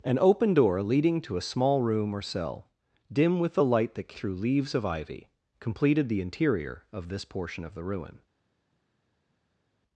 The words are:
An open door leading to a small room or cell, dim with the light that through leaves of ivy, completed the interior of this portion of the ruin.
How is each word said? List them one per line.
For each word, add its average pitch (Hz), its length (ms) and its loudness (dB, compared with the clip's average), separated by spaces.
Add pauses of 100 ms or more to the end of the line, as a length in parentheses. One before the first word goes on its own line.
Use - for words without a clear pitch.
An 131 140 0
open 196 380 4
door 98 260 6
leading 147 400 2
to 101 160 -6
a - 40 -2
small 131 420 0
room 110 280 0
or 101 120 -6
cell, 82 440 -8 (460)
dim 170 260 2
with 170 140 -2
the 175 100 4
light 120 300 2
that - 240 -12
through 95 280 -6
leaves 135 320 -2
of 113 120 -2
ivy, 80 420 -6 (320)
completed 143 480 0
the 104 140 -2
interior 90 680 -2
of 87 180 -10
this 98 160 -8
portion 87 360 -8
of 82 120 -12
the 85 100 -10
ruin. 92 360 -8 (1800)